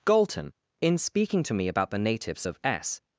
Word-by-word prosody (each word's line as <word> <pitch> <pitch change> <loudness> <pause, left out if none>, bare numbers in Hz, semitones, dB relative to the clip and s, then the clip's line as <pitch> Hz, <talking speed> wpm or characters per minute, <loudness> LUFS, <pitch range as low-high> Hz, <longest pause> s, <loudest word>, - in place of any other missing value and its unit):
Galton, 210 -1 +3 0.3
in 170 +1 +4
speaking 205 +1 +1
to 120 - -3
me 95 -3 0
about 95 +1 0
the 100 - -2
natives 110 +2 -2
of - - -5
S. - - -1
155 Hz, 190 wpm, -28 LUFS, -, 0.3 s, in